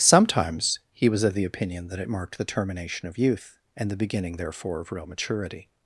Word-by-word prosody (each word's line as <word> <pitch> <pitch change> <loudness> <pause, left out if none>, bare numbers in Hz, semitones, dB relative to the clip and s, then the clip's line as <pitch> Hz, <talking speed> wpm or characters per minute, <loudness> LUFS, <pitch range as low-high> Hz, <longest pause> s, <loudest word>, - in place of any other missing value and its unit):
Sometimes 220 - +8
he 120 - +4
was 105 -1 +1
of 105 -3 +4
the 100 -2 +1
opinion 90 -2 -5
that 95 - -7
it 95 - -5
marked 95 -6 -5
the - - +1
termination 90 -4 -4
of 85 - -11
youth 125 -5 +1 0.2
and 100 - -2
the - - -3
beginning, 100 -4 -2
therefore, 85 -2 -5
of - - -10
real - - -7
maturity. 105 -5 -5
100 Hz, 205 wpm, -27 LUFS, 90-110 Hz, 0.2 s, Sometimes